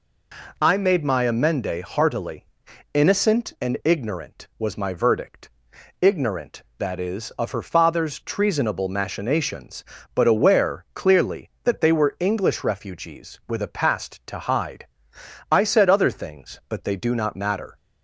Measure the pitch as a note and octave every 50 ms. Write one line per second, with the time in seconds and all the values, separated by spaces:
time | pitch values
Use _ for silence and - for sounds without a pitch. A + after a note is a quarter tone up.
0 | _ _ _ _ _ _ - - - - - _ D3+ D#3+ F#3 G3+ G3 F#3 F#3 F3
1 | D3 C#3+ C3 B2+ B2 A#2+ A2+ A2+ C3+ D#3+ E3 C3+ G2 F#2+ E2+ E2+ F2+ - - C#3+
2 | D#3 D#3 A#2+ G#2+ F2 E2+ D#2+ D#2 _ _ _ _ _ - - - _ _ _ D3
3 | D3 E3+ G3 - - A3 G#3+ A#3+ A#3 - - _ B2+ B2 B2 - _ D#3 E3+ D3+
4 | A#2 G#2+ F#2+ E2+ D2+ - _ - - _ _ _ A2 G#2+ - - G2 F#2+ F#2 E2+
5 | A#2 B2 A2+ E2 C#2+ - - _ - - _ _ _ _ _ - - - _ _
6 | F3 G3 G3+ E3+ C3 A2+ F#2+ E2 D2 - - - _ _ _ _ G#2 F#2 F#2 F2
7 | F2+ F2+ F2+ G#2+ A2 - - - A#2 - - A#2 G2+ - - E3 E3 E3 D#3 E3+
8 | D#3+ D#3 C#3+ - _ - - - G3+ G#3 E3+ D3 B2 A2 F#2+ F2+ F#2+ F#2 F#2+ G2
9 | G2 F#2+ - - G2+ A2+ C#3+ E3 D3 - - C#2+ - - - - - - - -
10 | - _ _ - A#2+ A#2 A2+ G#2+ B2+ F#3+ G3 C#3 G2 D#2+ C#2+ - _ _ _ -
11 | - F#3+ F#3+ F#3 C#3 F#2+ F2 C#2+ - _ _ _ _ B3 G#3 - - D#3+ E3 D#3
12 | D3+ C#3+ - _ F3 G3 A3 G#3 G3 E3 B2+ - - A#2+ G2+ - - G2 F#2 -
13 | - E2+ D2 B1+ A#1+ - - _ _ - A2+ G#2+ G2+ F#2 _ - D#3+ D#3 A2+ -
14 | - - - - _ - - F#2 - - C3 A#2+ F2+ D#2 C2+ - - _ _ _
15 | _ _ _ - - - - - - _ D#3 F3+ G#3+ - - A3+ G3+ F3+ F#3+ G3
16 | F#3+ C3 G#2+ - F#2+ D#2+ D2+ C#2+ C2 - - - _ _ A2+ G2+ _ G#2 G2+ F#2
17 | - A#2+ A#2+ A#2 A2 G#2+ - F#2+ G2+ G#2 G#2 F2 - - - _ _ _ _ _